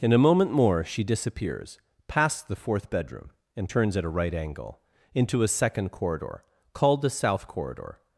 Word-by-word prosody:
In 115 -2 +3
a 120 - +8
moment 170 +8 +6
more 110 - +4
she 110 +6 -3
disappears, 110 +2 -4 0.3
past 155 0 +1
the 100 - -5
fourth 100 0 -4
bedroom, - - -6 0.3
and 95 - -6
turns 105 -1 +1
at 95 - -1
a - - -3
right 85 +1 -2
angle, 80 -3 -8 0.3
into 125 -1 +2
a 110 - +3
second 105 -3 +1
corridor, - - -6 0.3
called 140 0 +4
the 140 - +2
South 100 -6 -1
Corridor. - - -9
110 Hz, 175 wpm, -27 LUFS, 95-140 Hz, 0.3 s, a